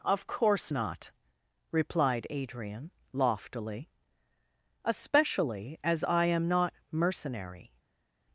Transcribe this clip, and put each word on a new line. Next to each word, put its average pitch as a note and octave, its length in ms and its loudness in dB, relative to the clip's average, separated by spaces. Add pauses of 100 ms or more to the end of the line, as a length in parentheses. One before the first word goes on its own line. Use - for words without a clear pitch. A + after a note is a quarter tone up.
"Of F#3+ 220 0
course - 460 2
not," A2+ 420 -4 (640)
replied C#3+ 560 2
Adrian, A#2+ 640 -6 (180)
loftily, A#2 760 -2 (960)
"especially D#3 1000 0
as E3 220 0
I E3+ 220 2
am E3+ 200 2
not F3+ 260 2 (160)
mercenary." B2 840 -4 (640)